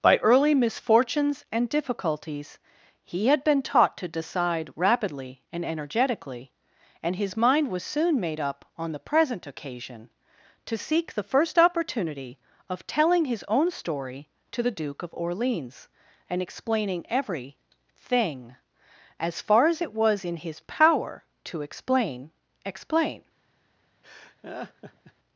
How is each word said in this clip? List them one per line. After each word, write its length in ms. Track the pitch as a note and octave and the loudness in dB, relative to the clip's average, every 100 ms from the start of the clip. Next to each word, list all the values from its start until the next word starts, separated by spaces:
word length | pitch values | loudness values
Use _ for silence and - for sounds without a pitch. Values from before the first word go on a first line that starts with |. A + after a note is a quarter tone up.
By 160 | F#3 F#3+ | 6 6
early 380 | G#3+ B3+ D4 | 6 6 6
misfortunes 880 | C#4+ A#3 - - A3+ B3+ D4 C#4+ C#4 _ | 4 2 -2 4 4 4 0 0 -2 _
and 180 | A3+ A#3+ | -4 0
difficulties 880 | D4+ D4 A#3+ E3+ D3+ - D3 D3 - _ _ _ _ | -2 -2 -2 -2 -2 -4 -8 -8 -16 _ _ _ _
he 220 | _ F3 A3 | _ 0 2
had 160 | C#4+ | 2
been 180 | D#4 C#4+ | 2 0
taught 360 | - C4 F#3 - | 2 4 4 2
to 100 | F3 | -6
decide 640 | E3 D#3+ F#3 F3 E3 D#3+ | -6 -4 -2 0 -2 -4
rapidly 680 | - F#3 A#3+ G#3 C#3 C3 B2+ _ | 0 2 2 0 -6 -10 -14 _
and 120 | E3+ | -6
energetically, 880 | E3 D#3 D3 A3 C4+ A3 C#3+ B2 C3+ _ _ _ _ _ | -4 -6 -4 0 0 -2 -6 -12 -14 _ _ _ _ _
and 120 | E3+ | -4
his 220 | F3+ G3+ G#3+ | -2 -4 0
mind 320 | A#3+ D4 C#4 | 2 2 0
was 140 | F3+ | -4
soon 360 | - D4 E4+ C#4+ | -4 -2 0 0
made 200 | F3 D#3 | -2 -2
up 260 | C#3+ - - - | -4 -6 -16 -8
on 140 | E3+ | -6
the 120 | D3+ | -6
present 400 | - D#4 D4 G3+ | 0 0 2 -2
occasion, 640 | D3 - C#3+ B2 - A#2 A2+ _ _ _ _ _ | -10 -12 -10 -10 -12 -14 -18 _ _ _ _ _
to 120 | - A3+ | -8 -8
seek 360 | - D#4+ E4 | 0 -2 0
the 160 | - - | -8 0
first 300 | C4+ D#4+ - | 2 4 6
opportunity 800 | F4 E4+ E4 A#3+ E3 C#3+ B2+ - _ _ _ | 4 4 -4 -4 -4 -4 -10 -14 _ _ _
of 200 | F#3 - | -10 -4
telling 380 | - D#4+ F4+ | 2 4 4
his 200 | C#4 A3+ - | 2 -2 0
own 220 | A#3 F4 | 2 2
story 580 | - - C#3+ C3 C3 - _ _ | -2 -4 -4 -4 -10 -14 _ _
to 120 | - | -2
the 100 | A#3+ | -2
Duke 300 | G3 D3+ C#3+ | -2 -6 -6
of 120 | E3+ | -10
Orleans, 760 | - E3+ F3+ B3+ G#3 B2 - - _ _ _ _ | -4 -4 -2 -2 -2 -4 -14 -20 _ _ _ _
and 120 | F#3 | -4
explaining 640 | F#3 - - A3 G#3 F3 - | -4 -6 -2 0 0 -4 -2
every 460 | B3 C4 D#3 B2+ _ _ _ _ _ | -4 -2 -6 -8 _ _ _ _ _
thing, 580 | - B3 F#3+ C3 A#2+ B2+ _ _ _ - - _ | -2 0 0 -4 -14 -18 _ _ _ -20 -20 _
as 240 | E3+ - | -4 -4
far 240 | - G#3+ D#4 | 4 6 6
as 160 | D#4+ | 2
it 100 | C#4+ | -4
was 320 | G#3+ A3 G#3 | 2 2 2
in 140 | F3 E3+ | -2 -6
his 240 | E3+ D3+ | -8 -10
power 640 | - - D#4 C#4 C3 - _ _ - | -14 4 6 6 -2 -10 _ _ -10
to 160 | E3 | -8
explain 680 | D3 - - B3+ F#3+ B2 D3+ _ _ _ | -8 -10 0 0 0 -4 -12 _ _ _
explain. 600 | G3+ - - D#4+ B3+ G#2+ _ _ _ _ _ _ _ _ - - - _ - A#3 A#3 _ - _ - _ _ | -12 -12 -2 0 0 -6 _ _ _ _ _ _ _ _ -20 -20 -20 _ -14 -12 -12 _ -20 _ -20 _ _